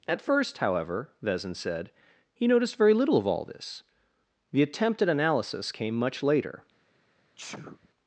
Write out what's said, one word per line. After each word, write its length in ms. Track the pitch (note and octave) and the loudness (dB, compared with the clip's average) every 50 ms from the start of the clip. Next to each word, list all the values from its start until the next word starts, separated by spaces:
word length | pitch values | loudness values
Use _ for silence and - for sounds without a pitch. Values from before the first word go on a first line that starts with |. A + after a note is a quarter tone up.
| _ | _
At 140 | - E3 - | -4 -6 -4
first, 360 | - - C#4 C#4+ C4 - - | 0 2 2 2 2 0 -2
however, 540 | - - G#2 F#2 F2 D#2+ E2 E2+ G#2 C#3+ - _ _ | -2 0 0 0 0 -2 -2 -6 -6 -6 -10 _ _
Vezin 340 | - G#2+ F#2 F2 F#2 F#2 F2 | -4 -2 -2 -2 -4 -8 -10
said, 360 | - - F#2 E2+ E2 E2+ - _ _ _ _ _ _ _ _ _ | -6 -6 -6 -4 -6 -8 -12 _ _ _ _ _ _ _ _ _
he 140 | _ A#3+ | _ 2
noticed 280 | A#3+ B3 A#3+ A3+ - - | 4 4 4 2 0 0
very 180 | - G#3+ G#3+ A3 | 4 6 6 6
little 240 | A3 C4+ D#4+ C4 | 6 4 4 2
of 100 | C3 G2 | 2 2
all 180 | G2 E2+ - - | 2 -2 -2 -4
this. 400 | - - - - - - - _ _ _ _ _ _ _ _ _ _ _ _ _ _ | -10 -14 -16 -16 -16 -16 -18 _ _ _ _ _ _ _ _ _ _ _ _ _ _
The 100 | - C3+ | 2 2
attempt 400 | D3 D3 - - A3 A3+ A3 - | 2 2 0 -2 0 0 2 2
at 80 | G#3 F3 | 2 2
analysis 640 | D#3 C#3+ D3+ E3 D#3 A#2+ G2+ - - G2 G2+ - | 2 2 2 2 2 0 -2 -4 -8 -8 -8 -10
came 260 | - - A2 A2 A2+ | -8 -6 -4 -2 0
much 260 | A#2 A#2+ C3 - - | 0 0 -2 -2 -2
later. 420 | C#3 C#3 D3+ C#3+ - - - - _ _ _ _ _ _ _ _ _ _ _ _ _ _ _ - - - - - - - - _ _ _ _ _ _ | 0 2 2 2 0 -4 -12 -14 _ _ _ _ _ _ _ _ _ _ _ _ _ _ _ -18 -16 -14 -14 -14 -14 -16 -18 _ _ _ _ _ _